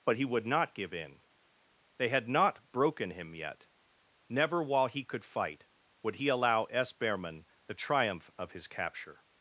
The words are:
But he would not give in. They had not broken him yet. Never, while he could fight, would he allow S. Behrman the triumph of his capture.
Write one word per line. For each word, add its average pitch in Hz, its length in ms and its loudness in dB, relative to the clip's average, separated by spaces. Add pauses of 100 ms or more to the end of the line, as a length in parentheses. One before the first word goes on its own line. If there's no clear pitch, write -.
But 117 120 2
he 139 80 0
would 117 220 -2
not 151 280 0
give 92 180 -6
in. 78 280 -10 (760)
They 123 120 0
had 123 180 0
not 156 440 2
broken 123 400 2
him 82 240 -10
yet. 76 320 -10 (600)
Never, 156 340 2
while 135 240 4
he 135 160 -6
could 117 220 -6
fight, 82 420 -4 (360)
would 107 140 -2
he 139 140 0
allow 120 360 4
S. 123 280 -2
Behrman 90 540 -2 (180)
the 104 100 -8
triumph 110 640 0
of 90 160 -8
his 87 140 -12
capture. - 580 -8 (160)